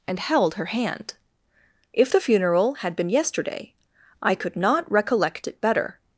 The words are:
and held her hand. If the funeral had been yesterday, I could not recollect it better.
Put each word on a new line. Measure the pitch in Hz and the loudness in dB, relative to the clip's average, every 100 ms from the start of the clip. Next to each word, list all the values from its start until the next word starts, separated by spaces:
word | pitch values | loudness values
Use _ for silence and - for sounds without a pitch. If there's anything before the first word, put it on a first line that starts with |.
| - | -6
and | 185 | -6
held | - 302 175 | 0 2 2
her | - | -2
hand. | 170 226 240 - - - _ _ _ _ _ _ _ | -6 -4 -4 -6 -14 -20 _ _ _ _ _ _ _
If | - 262 | 2 4
the | 381 | 4
funeral | - 208 180 175 226 | 4 2 4 2 2
had | 277 180 170 | -2 -6 -2
been | 175 | 0
yesterday, | 247 320 - - - - _ _ _ _ _ | 0 0 -4 -6 -8 -14 _ _ _ _ _
I | - | -2
could | 185 180 175 | 0 -4 0
not | 190 320 339 | 0 0 0
recollect | 208 208 233 160 - - | -2 0 0 0 -4 -14
it | - | -4
better. | 220 202 - - _ | 0 0 -2 -10 _